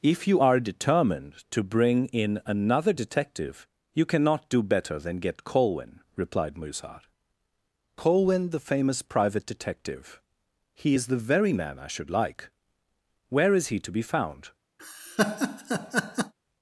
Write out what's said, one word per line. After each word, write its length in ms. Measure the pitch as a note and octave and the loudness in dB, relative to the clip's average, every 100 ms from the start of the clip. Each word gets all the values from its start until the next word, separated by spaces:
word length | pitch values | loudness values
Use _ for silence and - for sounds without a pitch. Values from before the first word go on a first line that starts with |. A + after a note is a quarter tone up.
"If 240 | C#3+ E3+ | 2 2
you 160 | G3 F#3 | 2 4
are 220 | C3+ B2+ | 6 4
determined 800 | A2 - - E3 C3 D2+ C#2 - _ | 0 -2 2 4 2 0 -8 -20 _
to 100 | A#2 | -4
bring 440 | G2 A2+ A#2+ B2 C3 | 0 2 4 2 0
in 340 | A#2 G#2 G#2 | -2 -2 -2
another 480 | - G#2 G#2 C3 F3+ | -2 0 2 2 2
detective, 760 | F3+ A2 - C#3+ - C#2+ - - _ _ | -2 -2 -4 -4 -8 -8 -10 -20 _ _
you 120 | - | -2
cannot 440 | D#3+ E3 D3+ D#3 _ | 0 2 2 0 _
do 140 | B2 | 0
better 340 | G2+ G2+ - D2+ | 2 0 0 -8
than 220 | E2 F2+ | -6 -4
get 240 | F2+ - | -6 -6
Colwyn," 560 | - C3 A#2+ D#2+ A#1+ - _ | -2 2 2 0 -8 -20 _
replied 420 | - F2+ G#2 D2+ D2+ | -8 -4 -2 -4 -6
Musard. 440 | D2+ - - C#2 _ _ _ _ _ _ _ _ _ - | -10 -10 -14 -18 _ _ _ _ _ _ _ _ _ -2
"Colwyn 540 | D#3+ F#3 F#3+ F#3 F3+ | 2 4 4 2 0
the 100 | D#3+ | -6
famous 400 | - C#3 C3+ B2+ | 0 2 2 0
private 440 | - A#2 G#2 G#2 | -2 2 2 0
detective? 760 | - G#2 - F2+ - C2 - - _ _ _ _ _ | -6 -8 -8 -8 -8 -10 -14 -20 _ _ _ _ _
He 220 | _ D3+ | _ 2
is 140 | C3+ A#2+ | 2 2
the 100 | B2+ | -2
very 380 | A2 D#3+ G#3 | 2 2 2
man 240 | A2 D#2 C2+ | 0 -4 -10
I 80 | D2 | -12
should 240 | - D2+ | -12 -2
like. 400 | F#2+ G#2 - - _ _ _ _ _ _ _ _ | -2 -2 -6 -20 _ _ _ _ _ _ _ _
Where 260 | C3+ F#3 | 2 2
is 140 | F#3+ D#3 | 2 0
he 100 | G2+ | -6
to 120 | - | -4
be 100 | G2 | -6
found?" 480 | A2+ D#3+ E2+ C#2+ - _ _ _ - - - - G#3 G#3+ C4+ - - A#3 - B3 - - - _ _ _ | -2 -4 -4 -8 -20 _ _ _ -20 -20 -10 -2 -2 0 -6 -6 -8 -8 -4 -6 -4 -6 -8 _ _ _